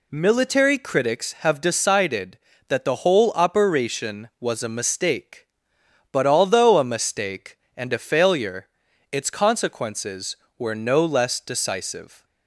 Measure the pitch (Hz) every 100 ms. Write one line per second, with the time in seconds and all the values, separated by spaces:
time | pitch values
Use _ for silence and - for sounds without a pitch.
0 | _ 147 180 240 254 277 277 277 - 151
1 | 120 120 - - 165 143 170 170 - 196
2 | 180 113 92 - _ _ _ 135 - 123
3 | 180 190 226 165 175 214 202 151 117 -
4 | 113 104 117 _ 117 113 117 113 - -
5 | 180 123 _ - _ _ _ _ _ _
6 | _ 135 135 151 190 233 240 180 123 117
7 | - - 101 95 - _ _ - 127 120
8 | - 156 190 165 104 92 _ _ _ _
9 | _ 139 - - 208 233 175 - 113 107
10 | 104 95 98 - _ _ 117 110 113 143
11 | 170 139 123 - - 127 - 95 - 87
12 | 85 - _ _